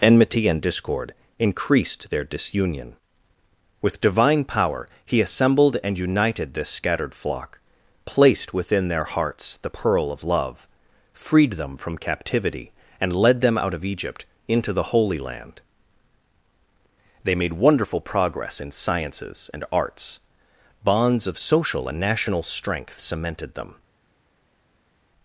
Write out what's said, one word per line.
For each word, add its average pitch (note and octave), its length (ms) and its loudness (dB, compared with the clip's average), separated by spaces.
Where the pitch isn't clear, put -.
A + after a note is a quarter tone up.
Enmity A2+ 460 6
and D#2+ 160 0
discord C#2 500 -4
increased - 720 0
their D2+ 140 -2
disunion. D2 720 -4
With - 180 0
divine B2 440 4
power D2+ 420 -4
he A#2 160 2
assembled C3+ 640 4
and G2 160 -4
united F#2 560 -2
this D2+ 140 -4
scattered D#2+ 440 -2
flock, C#2 460 -8
placed - 460 4
within F#2 360 0
their E2 160 -2
hearts - 580 -6
the D#2+ 80 -8
pearl E2 460 0
of D2 100 -10
love, D#2 460 -2
freed D3+ 400 4
them C#2+ 240 -8
from E2 220 -6
captivity D#2+ 720 -4
and F#2 140 0
led A#2 260 6
them A#2 180 2
out F#2 160 -2
of E2 80 -8
Egypt F#2 420 -8
into A2 260 0
the F2 180 -2
Holy G#2 280 2
Land. A#1+ 420 -10
They F#2 100 2
made F2 200 0
wonderful G#2+ 460 2
progress E2+ 600 -2
in C#2+ 100 -8
sciences - 800 -4
and - 220 -10
arts. - 460 -4
Bonds A2+ 420 2
of F2+ 120 -4
social A2 500 0
and D2+ 100 -6
national G2+ 440 -2
strength - 560 -6
cemented D#2+ 560 -6
them. G#1 220 -12